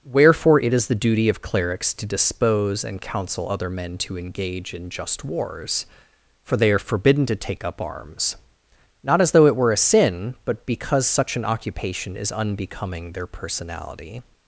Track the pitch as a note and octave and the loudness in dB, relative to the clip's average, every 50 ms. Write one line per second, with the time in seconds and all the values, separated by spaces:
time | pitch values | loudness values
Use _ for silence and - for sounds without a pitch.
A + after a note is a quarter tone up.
0 | _ C3+ B2 C#3 D3 D#3+ D#3+ - - D#3+ D3+ C#3+ - A#2 B2 B2 - - B2 G#2 | _ 0 4 8 8 8 8 6 6 6 6 6 6 4 2 2 2 0 0 2
1 | - A#2 A2+ A2 A2+ A2+ G#2 - - - - G2+ F2 F2 F2+ - - - - - | 2 2 4 4 4 2 2 0 -4 -2 0 0 0 0 -2 -2 -4 -6 -4 -4
2 | G#2+ G#2 G2 F#2+ - - - - A#2+ A2+ A2 G#2 G#2 G2+ G2 G2 - A2 G2+ F#2+ | -6 -4 -2 -2 -2 -2 0 0 2 2 2 2 0 0 -2 -4 -6 -8 -8 -10
3 | - - - G#2 F#2+ F2+ - - F2 F2+ G2 F#2 F#2 F2+ F#2 F#2 F2 F2 F2 F2+ | -10 -6 -6 -6 -6 -4 -6 -6 -4 -4 -4 -4 -4 -6 -6 -6 -6 -8 -6 -8
4 | - - F#2+ F2+ F2+ F2+ F2 - F#2+ F2+ F2+ F#2 F2+ - - F2 F2 F2 - - | -8 -6 -6 -8 -8 -8 -6 -6 -6 -4 -6 -6 -8 -10 -12 -10 -10 -10 -10 -8
5 | E2 - - - - C#3+ E3 E3+ A#2+ F#2+ E2 E2 D#2 - - - - - - - | -6 -8 -8 -8 -8 -6 -4 -4 -4 -6 -8 -10 -8 -6 -6 -6 -6 -8 -20 -20
6 | _ _ _ _ _ _ _ _ _ - C3+ G#2+ A2+ G#2+ G2+ G2 - - A2+ G2+ | _ _ _ _ _ _ _ _ _ -2 2 4 4 4 4 2 0 -2 -4 2
7 | - C3+ C#3+ C#3+ C#3+ A#2+ A2 - - - G2 - - F2+ - - - D#2+ C#2 B1+ | 4 4 4 4 2 0 -2 -4 -4 -8 -6 -6 -6 -8 -8 -6 -10 -8 -8 -12
8 | C2 D2 F2 - - - - - _ _ _ _ _ _ _ _ _ _ _ _ | -14 -16 -8 -6 -6 -6 -6 -10 _ _ _ _ _ _ _ _ _ _ _ _
9 | - C3+ D3+ F3 F#3 D#3+ - E3 D3+ D3 B2 B2 B2 A#2 G#2+ - - - - A3 | -2 0 2 2 2 6 8 8 8 8 6 4 2 2 2 2 2 4 6 6
10 | F#3 A2+ F2+ F2 F#2+ A#2 C3 - _ - - - _ - A#2+ - - - D3 C#3 | 6 4 2 -2 -6 -8 -8 -6 _ -4 -4 -4 _ -6 -6 -4 -2 0 0 0
11 | B2+ - - - C3 - - B2+ A2 G#2 A2+ A2 - G#2+ G2 - - F#2+ F#2 - | 2 2 0 0 0 0 -2 -4 -2 -2 -4 -4 -4 -8 -8 -6 -6 -6 -6 -6
12 | - G2 F#2 G#2+ G#2+ - - G#2 A2 G#2 G2+ F#2+ G2 - - - G#2 F#2 F2+ E2+ | -8 -8 -8 -6 -6 -6 -4 -4 -2 -2 -2 -4 -6 -8 -6 -8 -6 -6 -6 -8
13 | E2+ F2 F2+ F#2 F2+ - - - - E2 - - E2+ E2 E2 E2 - - - - | -10 -10 -8 -10 -10 -10 -10 -12 -8 -8 -8 -8 -8 -8 -10 -10 -10 -12 -12 -14
14 | E2 D#2+ G#2 B2 - _ _ _ _ | -14 -14 -14 -14 -16 _ _ _ _